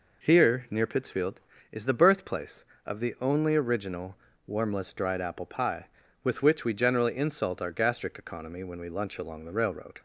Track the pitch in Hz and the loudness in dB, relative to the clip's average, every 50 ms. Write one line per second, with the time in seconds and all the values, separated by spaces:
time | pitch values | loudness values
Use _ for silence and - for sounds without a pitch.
0 | _ _ _ _ - - 165 175 135 117 120 127 123 - 104 110 113 - - 131 | _ _ _ _ 4 6 6 8 8 6 4 2 -4 -4 0 0 0 0 0 -4
1 | 131 - - 95 90 95 101 - _ _ - - - _ - 110 104 127 123 113 | -4 -2 -4 -2 -2 -2 -4 -8 _ _ -20 -20 -20 _ -10 -4 -2 -2 4 6
2 | 170 190 196 190 - - - 82 73 - - - - _ - _ _ - 104 107 | 8 6 6 4 0 -6 -6 -6 -6 -8 -14 -20 -20 _ -20 _ _ -8 -4 -2
3 | 117 120 - _ 127 135 143 151 156 156 156 156 135 120 120 110 101 98 90 87 | -4 -4 -4 _ 0 0 2 2 2 2 2 2 2 2 0 0 -2 -6 -6 -6
4 | 90 92 95 _ _ _ _ _ _ - 104 107 113 107 101 98 95 - - - | -6 -10 -12 _ _ _ _ _ _ -4 -2 -2 0 0 0 -2 -4 -6 -4 -2
5 | 98 92 92 90 90 87 82 - 90 - - - 123 113 85 85 - _ _ _ | 0 0 0 0 -2 -4 -6 -8 -10 -8 -4 -2 -2 -2 -2 -4 -10 _ _ _
6 | _ _ _ _ _ 127 117 - 139 147 160 - - 117 107 101 123 123 127 123 | _ _ _ _ _ -2 -2 4 4 4 4 4 0 -2 0 2 2 4 4 4
7 | 120 117 - 127 143 156 - - 110 92 90 - 90 87 87 - 113 117 120 - | 2 2 0 0 -2 -2 0 -2 -2 -2 -2 -4 -6 -6 0 2 2 2 2 0
8 | - 92 - - _ - 101 82 80 80 85 90 92 90 87 87 87 85 82 95 | -6 -8 -8 -8 _ -10 -10 -10 -8 -8 -8 -8 -8 -8 -8 -8 -8 -6 -4 -4
9 | 104 95 - - 85 80 80 78 80 82 90 110 117 101 80 - - - - - | -4 -4 -4 -8 -8 -8 -8 -10 -10 -6 -2 0 0 0 -2 -4 -12 -14 -16 -16